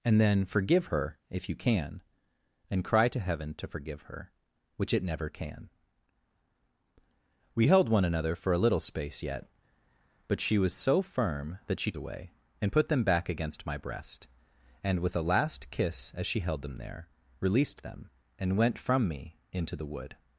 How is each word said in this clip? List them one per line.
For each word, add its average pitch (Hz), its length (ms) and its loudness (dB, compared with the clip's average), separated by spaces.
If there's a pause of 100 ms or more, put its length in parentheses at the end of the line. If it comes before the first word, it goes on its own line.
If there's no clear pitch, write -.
And 110 160 6
then 101 260 4
forgive 107 420 2
her 73 300 -2 (120)
if - 180 -6
you 80 80 -2
can, 87 460 0 (720)
and 92 120 2
cry 113 260 4
to - 100 -2
heaven 78 360 -4
to - 120 -10
forgive 73 360 -8
her, - 280 -14 (440)
which - 180 0
it 98 100 0
never 78 260 -2
can!" - 400 -10 (1800)
We 117 140 4
held 180 200 6
one 107 180 4
another 82 280 2
for 92 180 0
a 87 60 4
little 95 220 4
space - 440 -4
yet, 69 260 -6 (760)
but 101 140 -2
she - 180 2
was 92 140 4
so 156 300 2
firm 82 640 -4
that - 140 -2
she - 160 -2
away, - 360 -10 (280)
and 101 120 0
put 151 180 2
them 131 140 2
back 87 260 2
against 78 360 -6
my 73 120 -6
breast, - 500 -12 (560)
and 95 160 0
with 87 160 0
a 85 60 0
last 101 480 0
kiss - 460 -4
as 90 100 -4
she - 140 -2
held 82 220 -2
them 69 140 -10
there, 53 320 -12 (320)
released 104 420 0
them, - 280 -14 (280)
and 95 200 0
went 117 200 2
from 123 300 0
me 73 300 -8 (160)
into 85 240 -4
the 76 80 -6
wood. 69 320 -10 (220)